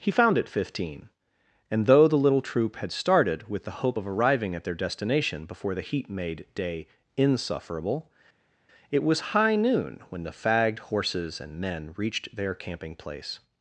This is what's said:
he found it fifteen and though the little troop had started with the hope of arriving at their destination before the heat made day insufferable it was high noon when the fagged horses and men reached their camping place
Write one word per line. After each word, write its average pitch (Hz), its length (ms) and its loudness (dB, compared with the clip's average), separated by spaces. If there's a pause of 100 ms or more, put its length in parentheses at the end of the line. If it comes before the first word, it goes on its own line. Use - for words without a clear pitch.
he - 80 0
found 226 260 4
it - 140 0
fifteen 90 600 -6 (600)
and 110 160 0
though 143 220 10
the 156 100 4
little 139 240 4
troop 113 360 -2
had 90 140 -6
started 113 560 2
with 101 180 -4
the 95 200 -10
hope 123 140 0
of 98 100 -4
arriving 110 480 0
at 82 80 -8
their 90 100 -4
destination 92 720 -4
before 92 300 -6
the 90 60 -4
heat - 280 -6
made 85 360 -6 (100)
day 85 320 -6 (300)
insufferable 117 920 0 (800)
it - 120 2
was 156 300 0
high 220 220 4
noon 208 560 0
when 87 140 -8
the 80 40 -6
fagged 113 480 2
horses 92 640 -4
and 76 180 -12
men 82 380 -6
reached - 380 -6
their 98 180 -4
camping 82 420 -10
place - 440 -12 (220)